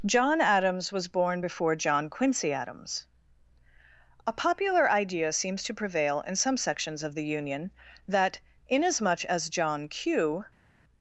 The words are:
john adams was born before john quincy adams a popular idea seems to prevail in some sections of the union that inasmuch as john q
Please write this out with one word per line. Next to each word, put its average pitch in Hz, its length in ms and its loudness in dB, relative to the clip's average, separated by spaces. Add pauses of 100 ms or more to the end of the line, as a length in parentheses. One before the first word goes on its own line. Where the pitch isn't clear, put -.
john 262 380 4
adams 185 500 4
was 185 160 -4
born 180 360 0
before 170 340 0
john 151 340 0
quincy 247 440 0
adams - 520 -8 (1200)
a 226 60 0
popular 349 580 2
idea 185 440 2
seems 190 320 -4
to 233 80 -6
prevail 160 480 0
in 185 160 -6
some 262 180 0
sections 156 480 -4
of 147 120 -8
the 151 100 -6
union 151 460 -4 (360)
that 190 320 2 (300)
inasmuch 254 560 2
as 160 240 -2
john 151 400 -2
q 190 560 -2 (560)